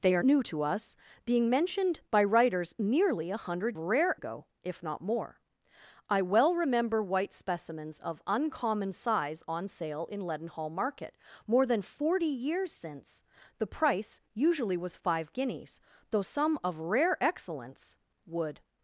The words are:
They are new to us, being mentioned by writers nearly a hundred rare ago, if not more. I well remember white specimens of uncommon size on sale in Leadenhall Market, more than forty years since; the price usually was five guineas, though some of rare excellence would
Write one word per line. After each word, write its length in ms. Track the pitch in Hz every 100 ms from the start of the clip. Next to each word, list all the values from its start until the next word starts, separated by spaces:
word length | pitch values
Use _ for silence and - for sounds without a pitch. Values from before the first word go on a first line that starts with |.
They 140 | 185
are 80 | 180
new 220 | 254 285
to 200 | - 156
us, 340 | 147 196 - - - - -
being 240 | 240 233
mentioned 500 | 254 370 - 381 320 _
by 140 | 208
writers 500 | 202 226 247 180 170 -
nearly 520 | 202 277 381 196 170
a 80 | 196
hundred 400 | - 175 220 196
rare 380 | 165 240 359
ago, 320 | - 117 117 - _
if 200 | 180 -
not 180 | 170 151
more. 400 | 185 226 156 - _ _ _ - - - -
I 120 | 196
well 340 | 180 208 294
remember 480 | 339 311 240 233 220
white 300 | 196 190 202
specimens 680 | - - 175 - 160 151 156
of 240 | 170 156 -
uncommon 680 | 214 302 - 226 208 196
size 500 | 180 240 208 147 160 -
on 180 | 165 190
sale 380 | - 156 147 165
in 100 | 202
Leadenhall 500 | 180 151 160 160 156
Market, 460 | 165 247 - - _ - - -
more 180 | 240
than 160 | 254 226
forty 460 | - - 294 359 320
years 440 | 262 262 349 381
since; 540 | - 160 143 - - _ - - _
the 80 | 214
price 540 | - 311 190 214 - _
usually 440 | 208 311 311 214 180
was 180 | 175
five 380 | - 185 165 160
guineas, 480 | - 269 156 151 - _ - _
though 120 | 214
some 340 | 190 285 302 311
of 160 | 185 160
rare 380 | 165 226 349 339
excellence 760 | - - - 151 123 - - - _ _ -
would 340 | 165 156 143 _ _